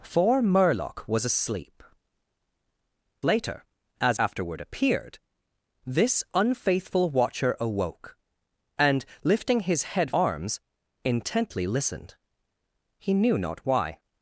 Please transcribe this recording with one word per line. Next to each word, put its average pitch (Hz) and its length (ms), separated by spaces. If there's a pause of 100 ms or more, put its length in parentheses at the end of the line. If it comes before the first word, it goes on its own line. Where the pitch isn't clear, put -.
For 226 400
Murlock 180 680
was 110 180
asleep. - 580 (1400)
Later, - 400 (360)
as 123 180
afterward 85 420
appeared, - 580 (680)
this 131 380 (100)
unfaithful 185 760
watcher 127 500
awoke 101 580 (600)
and 139 280 (180)
lifting 226 380
his 175 220
head 156 300
arms 107 460 (440)
intently 120 640
listened 101 480 (880)
he 190 100
knew 202 240
not 85 280
why. 110 340 (220)